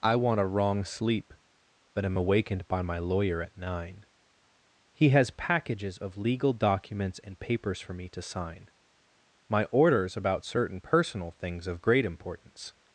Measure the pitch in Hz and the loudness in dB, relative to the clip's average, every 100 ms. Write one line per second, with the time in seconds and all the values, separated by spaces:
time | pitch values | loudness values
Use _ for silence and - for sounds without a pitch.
0 | 110 120 120 110 95 98 101 101 95 - | 4 4 2 2 2 2 2 2 -4 -4
1 | 113 113 - - _ _ _ _ _ - | 0 0 -4 -20 _ _ _ _ _ -4
2 | 95 95 90 104 - 95 90 92 90 87 | -2 0 4 2 2 -6 -2 -4 -2 -4
3 | 87 95 101 85 85 - 90 87 87 95 | -2 0 0 -2 -6 -10 -8 -8 -8 -16
4 | - _ _ _ _ _ _ _ _ _ | -20 _ _ _ _ _ _ _ _ _
5 | 151 139 127 - - 170 - 107 101 92 | 6 6 4 -2 -2 -2 -2 -6 -6 -8
6 | 98 95 107 127 139 117 107 95 - 101 | -10 -4 -2 0 0 2 2 2 -2 -4
7 | 95 - 101 95 - 117 104 92 - 90 | -4 -6 -16 -14 -4 -4 -2 -6 -10 -12
8 | 90 - - 95 85 85 101 _ _ _ | -10 -12 -10 -8 -8 -10 -20 _ _ _
9 | _ _ _ _ _ 107 107 123 165 120 | _ _ _ _ _ 0 2 4 6 4
10 | 92 - 98 95 - 120 120 92 - 165 | 0 -2 0 0 -2 -2 -2 -6 2 2
11 | 170 98 85 - 90 87 90 85 - 127 | 2 -6 -10 -8 -8 -6 -8 -2 2 4
12 | 107 82 98 85 - - - _ _ | 2 -6 -12 -12 -16 -20 -20 _ _